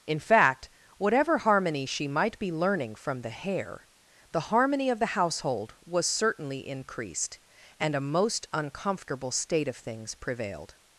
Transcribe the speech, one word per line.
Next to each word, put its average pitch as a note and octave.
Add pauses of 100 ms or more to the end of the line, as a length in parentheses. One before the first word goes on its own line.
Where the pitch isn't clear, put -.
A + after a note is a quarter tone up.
In D#3
fact, E3 (280)
whatever C4+
harmony F3+
she C#3+
might D#3+
be F#3+
learning D#3+
from B2+
the A#2
hare, D#3 (440)
the E3
harmony C4+
of A3+
the A3+
household D#3 (100)
was E3+
certainly D3+
increased, C3 (380)
and D#3
a C#3
most E3
uncomfortable D3
state D#3
of B2
things A2+
prevailed. G2+ (220)